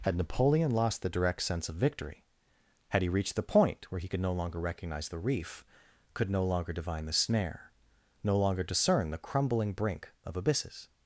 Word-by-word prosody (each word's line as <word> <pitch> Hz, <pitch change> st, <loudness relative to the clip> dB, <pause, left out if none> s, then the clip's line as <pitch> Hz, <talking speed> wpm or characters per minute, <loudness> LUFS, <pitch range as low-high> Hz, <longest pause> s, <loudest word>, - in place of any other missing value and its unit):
Had 95 Hz, -2 st, 0 dB
Napoleon 130 Hz, -, +3 dB
lost 115 Hz, -2 st, +1 dB
the 95 Hz, -, -1 dB
direct 90 Hz, +1 st, 0 dB
sense 85 Hz, -3 st, -2 dB
of 80 Hz, -, -8 dB
victory? -, -, -2 dB, 0.7 s
Had 95 Hz, -, +2 dB
he 90 Hz, -, 0 dB
reached 100 Hz, +2 st, 0 dB
the -, -, -1 dB
point -, -, +3 dB
where 95 Hz, -, -4 dB
he 90 Hz, -, -8 dB
could 95 Hz, 0 st, -4 dB
no 90 Hz, 0 st, -1 dB
longer 85 Hz, -1 st, -4 dB
recognize 85 Hz, -3 st, -5 dB
the 85 Hz, -, -8 dB
reef, 125 Hz, +6 st, -3 dB, 0.5 s
could -, -, -1 dB
no 95 Hz, -1 st, +1 dB
longer 90 Hz, -2 st, -1 dB
divine 80 Hz, -2 st, -6 dB
the 80 Hz, -, -7 dB
snare, 105 Hz, -4 st, +1 dB, 0.5 s
no 100 Hz, -1 st, +2 dB
longer 95 Hz, -2 st, +2 dB
discern 80 Hz, -, +4 dB
the 80 Hz, -, -7 dB
crumbling 120 Hz, -8 st, 0 dB
brink 100 Hz, -4 st, -4 dB
of 80 Hz, -, -10 dB
abysses? 105 Hz, +11 st, -1 dB
95 Hz, 190 wpm, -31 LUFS, 85-105 Hz, 0.7 s, discern